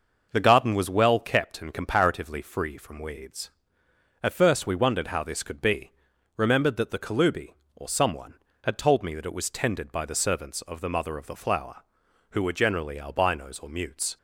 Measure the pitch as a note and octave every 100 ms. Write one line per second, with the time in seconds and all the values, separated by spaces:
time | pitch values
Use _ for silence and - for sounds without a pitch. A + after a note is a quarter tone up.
0 | _ _ _ A2+ A2 B2 A#2 G2+ F#2 F#2+
1 | A2+ A#2 - A2+ - - D#2+ - F2 G#2+
2 | F2+ E2 D2+ D2+ - - D#2+ C#2 - D2+
3 | D#2 C#2+ C2+ - - _ _ _ _ _
4 | _ _ A#2+ - F3 C#3 - F2+ B2+ F#2+
5 | D#2 E2 D2+ D2 - D2+ A2 D#2 - _
6 | _ _ _ - A2 C3 D3 A#2 A2+ -
7 | - A2 E3 - C#2 _ _ _ - -
8 | C#3 C#2+ - - _ _ - G#2 D3 C3+
9 | F#2+ D#2 F2 F2+ - - C3 E2 D2+ E2
10 | D2+ D2 - E2+ C#2+ - - E2 F2+ F2
11 | D#2+ D2+ - - - F2+ B1+ - _ _
12 | _ _ _ G#2+ F#2 F2 A2+ F2+ D2+ C#2+
13 | C#2+ D2 F#2 D#2+ C2+ C2+ C#2+ D#2+ E2 -
14 | - -